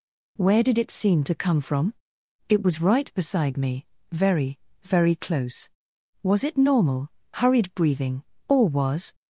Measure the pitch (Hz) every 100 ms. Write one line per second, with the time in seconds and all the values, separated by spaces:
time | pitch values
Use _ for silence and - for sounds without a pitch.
0 | _ _ _ - 185 214 240 226 233 -
1 | 208 165 143 165 180 156 - 143 170 -
2 | _ _ _ _ _ 208 185 160 170 247
3 | 277 - 170 175 143 135 135 127 _ _
4 | _ 160 196 170 135 135 - _ - 180
5 | 170 170 - 156 123 - - _ _ _
6 | _ _ 185 202 285 - 269 269 156 131
7 | 143 _ _ - 247 254 190 - 160 139
8 | 131 131 _ - - 277 202 143 135 151
9 | - _